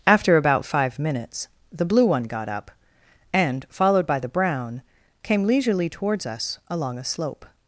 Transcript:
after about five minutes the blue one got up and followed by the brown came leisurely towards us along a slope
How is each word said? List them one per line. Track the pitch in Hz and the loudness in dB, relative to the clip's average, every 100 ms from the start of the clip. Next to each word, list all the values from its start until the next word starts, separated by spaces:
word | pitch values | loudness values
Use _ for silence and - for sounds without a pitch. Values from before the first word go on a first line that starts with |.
| - | 4
after | 208 - | 4 6
about | 165 143 139 | 4 4 0
five | - 147 131 131 | 0 -2 -2 -2
minutes | 156 131 113 - - _ _ | -2 -2 -6 -12 -14 _ _
the | 160 | -6
blue | 170 226 | 2 4
one | 233 139 | 4 2
got | 113 113 107 | -2 -8 -6
up | 104 - _ _ _ _ _ _ | -8 -10 _ _ _ _ _ _
and | 185 160 131 - | 0 0 -2 -8
followed | - 190 196 160 | 0 4 4 2
by | 139 | -2
the | 123 | -2
brown | 180 190 139 120 120 _ _ _ _ | -2 0 -2 -6 -10 _ _ _ _
came | - 208 | -2 0
leisurely | 196 262 247 190 170 | 2 2 2 0 -2
towards | - 202 208 | -2 -4 -4
us | 120 110 - - _ | -6 -8 -10 -10 _
along | 175 135 123 | -4 -4 -6
a | |
slope | 127 - 151 - - _ | -8 -6 -6 -8 -20 _